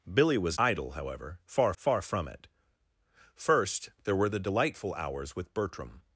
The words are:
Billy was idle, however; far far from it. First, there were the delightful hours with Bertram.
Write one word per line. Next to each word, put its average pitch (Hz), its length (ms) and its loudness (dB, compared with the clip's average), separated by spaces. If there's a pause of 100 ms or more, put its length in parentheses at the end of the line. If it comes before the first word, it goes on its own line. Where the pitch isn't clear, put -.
(100)
Billy 139 260 4
was 85 220 0
idle, 82 320 0
however; 71 540 -10
far 110 300 2
far 120 260 2
from 90 280 -4
it. - 200 -16 (840)
First, - 560 0 (140)
there 101 120 2
were 104 140 4
the 107 100 -2
delightful 104 540 0
hours 71 420 -6
with 87 160 -8
Bertram. 69 500 -6 (140)